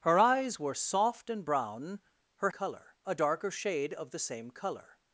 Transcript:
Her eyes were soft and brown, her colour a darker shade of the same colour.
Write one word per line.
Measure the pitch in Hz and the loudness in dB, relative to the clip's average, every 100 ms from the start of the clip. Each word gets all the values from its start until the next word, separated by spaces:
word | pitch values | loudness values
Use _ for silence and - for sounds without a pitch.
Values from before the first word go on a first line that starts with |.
Her | 165 175 | 6 6
eyes | 233 269 262 - | 6 6 0 -4
were | 147 | -4
soft | 131 - 196 226 233 - | -2 0 2 2 0 -8
and | 220 | -6
brown, | 151 143 110 110 156 202 _ _ _ _ | 0 0 0 -6 -8 -10 _ _ _ _
her | 196 | -2
colour | - 190 - - _ - | -2 -6 -6 -16 _ -6
a | |
darker | 160 151 165 202 | 0 2 2 -4
shade | - 208 160 147 | -4 -2 0 -2
of | - 143 | -4 -8
the | 160 | -8
same | - 117 117 | -6 -8 -10
colour. | - 196 123 - _ _ | -8 -6 -6 -12 _ _